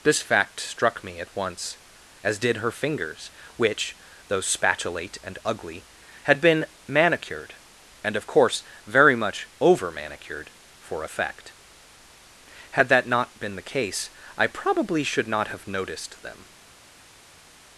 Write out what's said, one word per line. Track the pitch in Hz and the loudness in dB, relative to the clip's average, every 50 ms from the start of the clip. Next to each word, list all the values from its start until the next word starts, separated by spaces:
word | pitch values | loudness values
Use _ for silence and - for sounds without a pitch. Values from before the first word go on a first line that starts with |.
| - | 4
This | 151 151 - | 4 2 2
fact | - - 117 101 98 - - - | 0 2 2 2 2 0 -4 -12
struck | - - - - 123 113 - - - | -12 -12 -2 2 2 2 2 0 -12
me | 95 87 85 | -12 -10 -10
at | 90 - - | -12 -8 -6
once, | 101 95 92 87 - - - - - - - - - - - - - - | -4 -4 -4 -6 -8 -10 -12 -12 -14 -20 -20 -20 -20 -20 -20 -20 -4 -2
as | 101 107 98 | -2 -2 2
did | 120 120 117 | 2 0 0
her | 110 107 117 | 2 0 -4
fingers, | - - - 147 156 110 82 78 78 - - - - - - - - | -2 -2 -2 -2 -2 -4 -6 -8 -8 -14 -16 -18 -18 -20 -20 -18 -2
which, | - 117 107 107 - - - - - - - - - - - | 2 2 2 2 0 -6 -8 -8 -16 -20 -20 -20 -20 -6 -4
though | 101 95 | -4 -2
spatulate | 92 - - - - 95 90 - - 98 87 87 87 - - - | -2 -2 -2 2 2 2 2 2 -2 -6 -6 -6 -8 -10 -12 -14
and | - 101 95 - - | -14 -14 -14 -6 -6
ugly, | 107 113 98 - 85 80 87 - - - - - - - - - | -6 -6 -4 -8 -12 -14 -14 -18 -20 -20 -20 -20 -20 -20 -6 2
had | - 143 143 | 2 2 6
been | 156 165 160 156 156 - - - - | 6 4 4 4 0 -6 -10 -20 -12
manicured, | - 135 147 165 175 151 - - - 80 76 76 - - - - - - - - - - - - | -2 2 2 4 4 2 -2 -6 -12 -12 -12 -12 -16 -18 -20 -20 -20 -20 -20 -20 -20 -18 -6 -6
and | 107 107 | -4 -4
of | 104 - | -4 -6
course | - - 156 127 104 - - - - - - - | 4 6 6 6 6 4 -4 -8 -12 -20 -20 -14
very | 104 107 131 147 147 127 | 2 6 6 8 8 6
much | 117 110 98 - - - - - - | 4 -2 -4 -4 -8 -14 -14 -4 4
over | 131 170 180 - 95 87 | 6 6 6 6 2 -6
manicured, | 80 76 76 76 73 - - - 73 73 76 - - - - - - - | -6 -8 -10 -10 -12 -14 -12 -12 -12 -12 -12 -14 -20 -20 -20 -20 -20 -20
for | - - 95 80 | -12 -10 -8 -8
effect. | 78 78 - - 95 76 - - - - - - - - - - - - - - - - - - - - - - - - - - - - | -8 -8 -4 -4 -4 -4 -6 -12 -18 -20 -20 -20 -20 -20 -20 -20 -20 -20 -20 -20 -20 -20 -20 -20 -20 -20 -20 -20 -20 -20 -20 -20 -20 -4
Had | - 156 135 127 | 0 0 4 4
that | 139 123 120 | 4 2 4
not | 123 123 120 123 - - - | 2 0 0 0 -2 -6 -10
been | 117 104 98 | -10 -8 -8
the | 92 | -10
case, | - - - 139 120 95 90 - - - - - - - - | -12 -6 -4 -4 -4 -2 -4 -6 -8 -8 -14 -20 -20 -16 -2
I | - 110 | 0 0
probably | 113 - - - 381 392 359 269 190 175 156 139 | 0 0 -4 -2 0 0 0 0 0 -2 -2 -2
should | - - 139 117 110 | 0 -2 -2 -2 0
not | 110 107 104 - | -2 -2 -2 -2
have | 110 98 - - | -6 -12 -10 -6
noticed | 98 95 95 87 80 - - - - - | -4 -4 -4 -4 -8 -10 -12 -14 -16 -16
them. | - 117 110 - 98 - - - - - - - - - - - - - - - - - - - - - - - - - - | -16 -16 -16 -16 -20 -20 -20 -20 -20 -20 -20 -20 -20 -20 -20 -20 -20 -20 -20 -20 -20 -20 -20 -20 -20 -20 -20 -20 -20 -20 -20